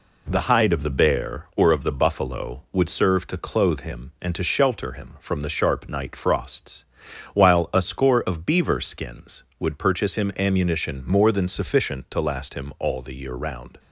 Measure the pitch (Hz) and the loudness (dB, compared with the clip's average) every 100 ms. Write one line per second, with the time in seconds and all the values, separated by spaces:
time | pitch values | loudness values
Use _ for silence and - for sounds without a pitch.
0 | _ _ - 92 - 117 107 80 71 67 | _ _ -2 -2 2 4 4 2 0 2
1 | 80 67 58 58 - - 87 78 71 67 | 4 2 -4 -10 -8 4 4 4 0 0
2 | 78 - 65 58 57 62 _ 95 87 - | 0 0 -6 -6 -8 -10 _ 0 0 2
3 | 98 92 - 87 - 110 95 73 - 58 | 4 2 0 -8 -4 2 2 0 -6 -10
4 | 65 _ 90 85 90 - 135 120 - - | -12 _ -4 -2 -2 2 2 2 -8 -8
5 | - - - 76 76 - 87 67 - 71 | -14 -18 -6 -4 -4 0 0 0 -4 -6
6 | 69 - 90 78 69 - - - _ _ | -6 -4 0 0 -2 -10 -10 -20 _ _
7 | - - - 101 95 87 82 95 - - | -20 -18 -4 4 6 6 4 2 2 4
8 | 135 120 110 82 85 175 117 65 - - | 4 4 0 -4 -2 0 0 0 0 -2
9 | 62 57 - - _ _ 87 76 98 92 | -8 -10 -8 -8 _ _ -4 0 0 2
10 | 101 - 101 - 98 95 87 80 - 67 | 0 0 -2 0 0 2 0 0 -4 -6
11 | 65 95 107 98 90 - 90 139 - 65 | 0 4 4 4 2 0 2 0 0 -6
12 | - 85 78 67 67 - 69 - 76 65 | -4 -2 -2 -4 -6 -6 -10 -4 -4 -4
13 | 67 65 65 62 78 60 64 - _ | -8 -10 -8 -6 -8 -8 -16 -20 _